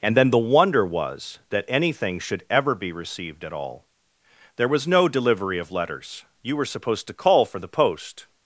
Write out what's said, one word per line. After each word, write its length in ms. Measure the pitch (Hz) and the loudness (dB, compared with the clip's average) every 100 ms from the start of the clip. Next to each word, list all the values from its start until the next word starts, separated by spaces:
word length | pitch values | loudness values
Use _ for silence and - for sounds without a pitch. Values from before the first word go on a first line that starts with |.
And 160 | 107 113 | 4 4
then 140 | 131 | 6
the 60 | 117 | 4
wonder 480 | 113 143 190 135 | 6 4 6 4
was 540 | 95 85 67 69 - - _ | 0 -2 -4 -8 -14 -18 _
that 160 | 101 - | -6 -2
anything 520 | 131 170 139 101 90 | -2 -2 -2 -6 -6
should 240 | - 98 _ | -6 -8 _
ever 240 | 131 139 | 0 0
be 180 | 107 95 | -4 -6
received 520 | 85 82 - 85 76 | -10 -12 -10 -12 -12
at 100 | 80 | -12
all. 320 | 78 69 62 _ _ _ _ _ _ _ | -10 -10 -12 _ _ _ _ _ _ _
There 120 | - 123 | -2 0
was 200 | 147 147 | 0 2
no 200 | 180 180 | 4 4
delivery 520 | 131 120 104 95 90 | 2 2 2 0 -4
of 120 | 82 | -4
letters. 540 | 90 82 69 - - _ _ | -4 -4 -8 -14 -18 _ _
You 140 | 117 | -8
were 100 | 147 | -4
supposed 420 | 135 113 - 110 - | -4 -6 -4 -4 -6
to 60 | |
call 320 | - 180 170 | -2 4 4
for 140 | 110 95 | 2 -4
the 80 | 87 | -8
post. 580 | - 127 78 - - - _ | 0 0 0 -12 -18 -20 _